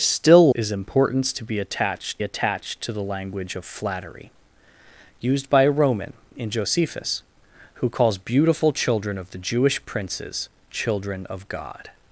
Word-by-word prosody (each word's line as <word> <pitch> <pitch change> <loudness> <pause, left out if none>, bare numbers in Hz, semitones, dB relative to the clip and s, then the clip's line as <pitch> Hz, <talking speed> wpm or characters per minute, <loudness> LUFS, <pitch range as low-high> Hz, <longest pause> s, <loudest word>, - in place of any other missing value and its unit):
Still 165 0 +8
is 115 -3 -3
importance 130 +6 +1
to 130 - -7
be 110 -1 -5
attached 100 -2 -3
attached - - -3
to 115 - -4
the 105 -2 -6
language 95 -1 -6
of 90 - -8
flattery 95 -5 -8 0.9
«used 135 +2 -1
by 135 -1 +7
a 145 - +6
Roman, 140 - +1 0.2
in 115 -3 -6
Josephus, 120 - -1 0.5
who 125 - -1
calls 115 -5 +2
beautiful 155 - +3
children 105 -7 -1
of 90 0 -12
the - - -12
Jewish 120 +9 +1
princes 95 -3 -5 0.2
children 100 -3 -4
of 95 +1 -11
God. - - -10
110 Hz, 145 wpm, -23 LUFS, 95-135 Hz, 0.9 s, Still